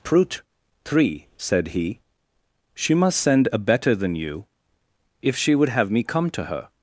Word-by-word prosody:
Prut!" 175 +2 +2 0.4
three 75 0 +1
said 85 -2 -1
he," 85 -1 -4 0.7
she 155 - +1
must 185 +2 +3
send 135 -5 +4
a 110 - -1
better 115 +4 +2
than 95 -4 -3
you 80 -1 -8 0.8
if 135 -1 0
she 150 +2 +3
would 145 0 +3
have 105 -5 0
me 115 +2 +2
come 165 +5 -2
to - - -6
her. - - -8
120 Hz, 165 wpm, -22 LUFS, -, 0.8 s, send